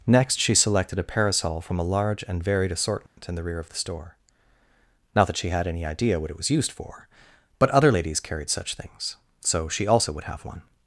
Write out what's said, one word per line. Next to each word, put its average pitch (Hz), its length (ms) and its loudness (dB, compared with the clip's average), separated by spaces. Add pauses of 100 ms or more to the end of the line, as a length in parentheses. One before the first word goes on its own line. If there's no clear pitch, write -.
Next 127 320 4
she - 160 2
selected 98 420 2
a 90 60 -2
parasol 90 580 0
from 87 180 -4
a 85 40 0
large 101 400 0
and 90 200 -4
varied 95 280 0
assortment - 580 -6
in 87 60 -6
the 82 80 -6
rear 85 160 -6
of 80 100 -10
the - 60 -20
store. 82 400 -8 (1000)
Not 101 120 6
that - 100 -4
she 90 120 -4
had 87 180 0
any 85 180 -4
idea 85 340 0
what 78 120 -6
it 76 60 -12
was 85 120 -4
used 147 220 0
for; - 360 -16 (520)
but 131 100 6
other 139 220 6
ladies 82 320 2
carried 76 300 -8
such - 260 -6
things, - 400 -12 (240)
so 80 280 0
she 95 200 -2
also 110 240 4
would 78 180 -8
have - 140 -10
one. - 180 -12 (240)